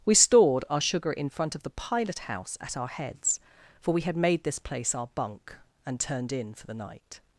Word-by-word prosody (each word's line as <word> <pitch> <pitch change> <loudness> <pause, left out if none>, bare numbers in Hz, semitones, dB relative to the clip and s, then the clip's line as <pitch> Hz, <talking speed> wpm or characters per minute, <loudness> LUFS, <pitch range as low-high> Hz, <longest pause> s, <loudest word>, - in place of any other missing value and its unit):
We 215 - +5
stored 195 - +9
our 145 0 0
sugar 160 +1 0
in 145 -1 -5
front 160 +1 -4
of 155 - -11
the - - -9
pilot 230 -7 -4
house 95 -2 -7
at - - -8
our - - -5
heads, - - -1 0.4
for 170 - -1
we 170 - +1
had 175 0 -3
made 170 -1 +2
this 150 -2 -3
place 120 - -3
our 120 0 -6
bunk 105 -4 -8 0.3
and 125 -2 -7
turned 130 -3 -3
in 120 -5 -6
for - - -18
the 110 - -11
night. 105 -3 -14
145 Hz, 220 wpm, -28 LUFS, 120-170 Hz, 0.4 s, stored